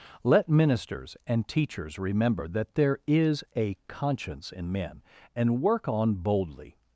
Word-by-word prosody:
Let 200 -5 +5
ministers 140 - +2
and 115 -3 0
teachers 110 - -3
remember 105 0 0
that 110 +5 -5
there 140 -3 +3
is 155 -1 +3
a 105 -5 -1
conscience 130 - -5
in 90 -1 -8
men, 95 -4 -5 0.3
and 120 +1 +1
work 225 +5 +1
on 110 0 +1
boldly. 95 -7 -3
115 Hz, 140 wpm, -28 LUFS, 95-145 Hz, 0.3 s, Let